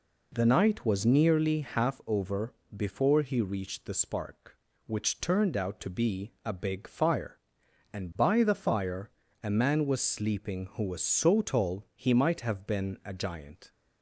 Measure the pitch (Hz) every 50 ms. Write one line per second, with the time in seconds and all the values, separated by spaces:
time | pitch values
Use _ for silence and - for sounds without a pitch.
0 | _ _ _ _ _ _ - 117 113 117 123 139 202 220 208 - - 117 101 95
1 | 98 113 131 143 160 165 160 156 156 156 156 156 139 - - 117 117 135 - -
2 | - - 110 101 95 95 98 98 107 120 _ _ _ _ 110 101 107 98 - -
3 | 135 139 147 151 143 127 131 120 107 92 98 98 95 - - - _ - 98 -
4 | - _ - 95 78 - - _ _ - - _ _ _ _ _ _ - 110 104
5 | - - - _ - - - - 214 190 131 101 92 95 104 _ - 98 90 110
6 | 117 117 95 92 101 104 _ _ _ 117 101 87 - 98 95 95 - - - -
7 | 160 165 156 101 78 - - _ _ _ _ _ _ _ _ _ _ _ - 104
8 | 92 87 82 98 120 165 208 233 233 208 202 - - 175 - 104 98 92 90 92
9 | 104 - _ _ _ _ _ _ - 104 104 107 120 139 147 156 151 139 135 123
10 | - - - - 107 107 107 98 _ - 95 92 92 90 - - 107 95 90 85
11 | - - - - - 165 196 220 208 - - 120 98 87 90 104 - _ _ _
12 | - 127 123 123 135 165 170 - - 113 104 95 98 - 107 98 95 98 95 -
13 | _ 101 98 90 - 95 85 80 71 71 82 _ - - _ _ _ _ _ _